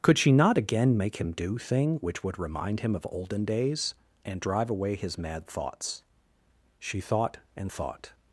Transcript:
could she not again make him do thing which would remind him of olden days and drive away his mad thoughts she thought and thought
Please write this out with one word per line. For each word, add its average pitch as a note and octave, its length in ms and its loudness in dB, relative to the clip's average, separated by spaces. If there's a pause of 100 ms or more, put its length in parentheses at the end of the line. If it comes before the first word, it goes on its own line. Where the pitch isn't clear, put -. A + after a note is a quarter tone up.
could D#3+ 160 8
she - 140 6
not F3 260 8
again A#2 400 4
make G2+ 200 0
him E2+ 140 -2
do F2+ 260 -4
thing D3 400 0
which F2 260 -4
would F#2+ 160 -4
remind F2 400 -4
him A2 160 0
of E2+ 160 -6
olden G2 340 -4
days B2 480 -2 (320)
and F#2+ 160 -6
drive G#2+ 280 0
away G2+ 260 0
his F2+ 220 -6
mad D#2+ 280 -6
thoughts - 580 -8 (760)
she - 200 -6
thought A2 380 0 (180)
and G2 160 -6
thought - 440 -8 (200)